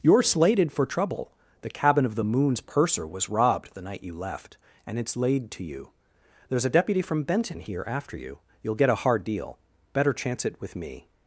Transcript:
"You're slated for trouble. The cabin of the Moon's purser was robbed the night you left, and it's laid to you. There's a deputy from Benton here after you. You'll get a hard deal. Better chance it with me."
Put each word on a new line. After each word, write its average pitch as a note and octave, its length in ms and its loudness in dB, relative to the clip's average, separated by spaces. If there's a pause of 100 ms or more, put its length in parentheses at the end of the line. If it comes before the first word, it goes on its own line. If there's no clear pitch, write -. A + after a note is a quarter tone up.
"You're G#3+ 220 6
slated F3+ 480 2
for C3+ 140 0
trouble. - 460 -4 (300)
The A2+ 80 -8
cabin C#3+ 360 4
of G#2+ 100 -4
the A2 80 0
Moon's B2 400 2
purser D3 460 0
was F#2 220 -6
robbed A2 440 2
the F#2+ 80 -12
night F#2+ 220 -10
you E2+ 140 -10
left, F2+ 400 -8 (300)
and G#2+ 100 -4
it's A#2 200 -4
laid B2 340 0
to - 120 -10
you. C#2 280 -10 (560)
There's B2+ 180 -2
a C3 40 2
deputy F#3 320 2
from D#3 220 -2
Benton E3+ 360 -2
here F2 260 -8
after B2+ 320 -8
you. C2+ 220 -12 (240)
You'll A2 120 -4
get C3 140 4
a A2+ 60 4
hard A2 300 2
deal. F2 340 -6 (360)
Better C#3 200 2
chance B2 320 -6
it - 140 -4
with - 160 -10
me." C#2+ 320 -10 (200)